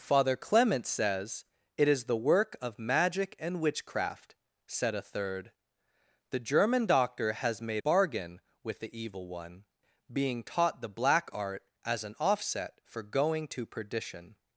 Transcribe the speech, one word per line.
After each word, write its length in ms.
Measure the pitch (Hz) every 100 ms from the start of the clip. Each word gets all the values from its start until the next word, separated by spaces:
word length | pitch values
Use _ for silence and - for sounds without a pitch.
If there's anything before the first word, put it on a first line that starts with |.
"Father 340 | - 139 131
Clement 520 | 131 - 214 247 135 -
says 580 | - 104 95 104 - - _ _ -
it 100 | 147
is 180 | 139
the 120 | 117 117
work 400 | 123 180 214 -
of 200 | 123 107
magic 560 | 113 139 180 180 190 -
and 240 | 160 180
witchcraft!" 720 | 156 147 - - 90 - - _ _ _
said 300 | - - 120
a 60 | 107
third. 500 | - 104 98 95 95 _ _ _ _ _ _ _ _
"The 80 | 131
German 480 | 117 147 214 247 214
Doctor 460 | 143 123 - 110
has 280 | - 127 110
made 220 | 113 110
bargain 640 | 147 180 185 113 87 87 _ _
with 160 | 113 104
the 180 | 110 117
Evil 300 | 113 95 92
One, 380 | 87 85 90 101 _ _ _ _
being 380 | 120 135 120
taught 380 | - - 170 -
the 60 | 120
black 400 | 101 127 160 -
art 320 | 107 98 98 _ _
as 200 | 117 117
an 100 | 104 110
offset 600 | 160 202 - 104 92 _
for 180 | _ 113
going 460 | 104 135 156 160 151
to 180 | - 113
perdition." 680 | - 101 113 - 87 90 113 _